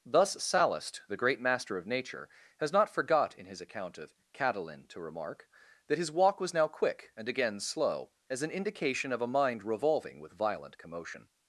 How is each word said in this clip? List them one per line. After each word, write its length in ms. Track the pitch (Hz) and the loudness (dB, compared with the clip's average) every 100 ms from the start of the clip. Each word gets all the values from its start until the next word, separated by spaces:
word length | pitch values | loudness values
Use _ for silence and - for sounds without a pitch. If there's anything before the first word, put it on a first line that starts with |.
Thus 360 | 131 139 202 - | 4 4 4 0
Sallust, 580 | - 185 156 78 - - - | 0 4 4 2 -6 -14 -8
the 100 | 98 | 0
great 220 | 120 113 | 2 2
master 380 | 127 123 - 95 | 2 0 -2 -6
of 100 | 90 | -2
nature, 420 | 127 127 - 73 - - _ | -4 -4 -12 -14 -20 -20 _
has 120 | 151 | 2
not 180 | 190 208 | 4 2
forgot 460 | - 139 156 110 - | 0 2 4 2 -4
in 80 | 95 | -14
his 140 | 92 | -12
account 380 | 87 110 90 85 | -10 -8 -8 -8
of 160 | 76 _ _ | -14 _ _
Catiline 540 | - 131 104 82 71 - | -2 0 0 -6 -10 -14
to 120 | 98 | -10
remark, 500 | 82 80 80 - - - - _ _ | -10 -8 -8 -10 -18 -20 -20 _ _
that 100 | 147 | 0
his 140 | 165 | 0
walk 280 | 156 190 196 | 4 4 4
was 140 | 185 | -2
now 140 | 165 156 | 2 2
quick, 440 | - 185 - - - | 2 0 0 -12 -8
and 120 | 110 | -4
again 320 | 123 120 101 | 0 0 0
slow, 520 | - - 131 73 64 _ _ | -6 0 0 0 -6 _ _
as 120 | 131 | -6
an 80 | 156 | -4
indication 640 | 180 196 202 147 123 139 | -2 -4 -2 -2 -2 -2
of 100 | 120 | -2
a 40 | 120 | 0
mind 380 | 135 139 113 | 2 2 0
revolving 560 | 101 110 147 147 73 69 | -2 2 2 2 -2 -14
with 120 | 76 | -16
violent 460 | - 107 87 71 - | -2 -2 -2 -8 -16
commotion. 520 | 82 85 82 - 55 _ | -10 -10 -10 -14 -18 _